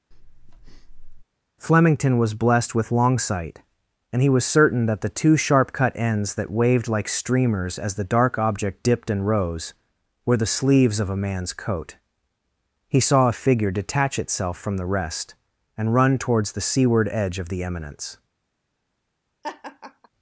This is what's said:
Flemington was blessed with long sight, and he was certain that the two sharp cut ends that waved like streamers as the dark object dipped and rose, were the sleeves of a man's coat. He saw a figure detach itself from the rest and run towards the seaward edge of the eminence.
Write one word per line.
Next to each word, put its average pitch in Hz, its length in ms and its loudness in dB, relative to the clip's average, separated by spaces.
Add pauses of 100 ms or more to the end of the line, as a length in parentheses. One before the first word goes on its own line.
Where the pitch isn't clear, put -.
(1600)
Flemington 160 580 4
was 113 160 2
blessed 117 400 2
with 113 180 0
long 120 280 2
sight, 85 400 -6 (540)
and 127 80 0
he 139 80 4
was 131 160 4
certain 127 400 4
that 110 160 -2
the 107 80 -4
two 156 260 2
sharp 135 380 2
cut 127 200 0
ends 107 420 -2
that 104 140 -6
waved 120 380 2
like 107 220 -2
streamers 113 680 -2
as 95 180 -6
the 101 100 -4
dark 117 340 0
object 104 460 -4
dipped 120 260 0
and 98 160 -2
rose, 90 480 -2 (500)
were 123 140 2
the 113 80 0
sleeves 131 540 2
of 95 100 -2
a 98 80 -2
man's 95 360 -4
coat. - 420 -8 (920)
He 135 120 2
saw 131 280 4
a 113 60 0
figure 110 380 0
detach 120 480 -4
itself 90 380 -6
from 101 200 -6
the 90 80 -6
rest 90 480 -6 (420)
and 110 180 -2
run 131 260 4
towards 110 320 0
the 101 100 -8
seaward 117 480 2
edge 95 300 -4
of 87 100 -8
the 90 140 -6
eminence. 85 560 -10 (2000)